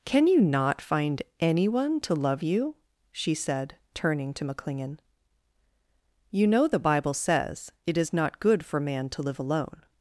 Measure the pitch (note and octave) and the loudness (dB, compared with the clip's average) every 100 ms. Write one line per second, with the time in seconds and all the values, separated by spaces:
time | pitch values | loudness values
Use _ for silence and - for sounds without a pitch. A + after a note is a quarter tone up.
0 | - C4+ D#4+ F#4 F3+ C#3 C3+ - - D#3 | 2 4 6 6 4 4 2 -2 -2 -2
1 | D3 C#3+ - _ E3 D#3+ G3+ A#3+ C#4+ D#4 | 0 -4 -8 _ 0 2 2 0 -2 -2
2 | - D#3+ C#3 C3+ D#3 G3 C#4+ - _ _ | -2 0 0 -2 -2 -2 -2 -8 _ _
3 | _ - - D#3 - C3+ C3+ - _ - | _ -8 -4 -4 -2 -4 -6 -12 _ -4
4 | E3 D3+ C#3 C#3 C#3+ C#3 - C#3 C3+ D#3 | -2 -2 -4 -6 -8 -6 -6 -6 -8 -12
5 | _ _ _ _ _ _ _ _ _ _ | _ _ _ _ _ _ _ _ _ _
6 | _ _ _ G3 G#3 A3+ D#4 - D#3+ D3 | _ _ _ 2 4 4 2 2 2 2
7 | C#3+ C#3+ - D#3+ - - - _ - E3 | 0 -2 0 0 0 -8 -14 _ -2 0
8 | D#3+ E3+ D#3 - G#3 G#3 D3+ D3+ C#3+ C3+ | 0 0 -2 0 2 2 0 -4 -2 -4
9 | C3 - C#3 C3+ C3 D#3 C3+ - _ _ | -4 -4 -6 -4 -2 -2 -2 -10 _ _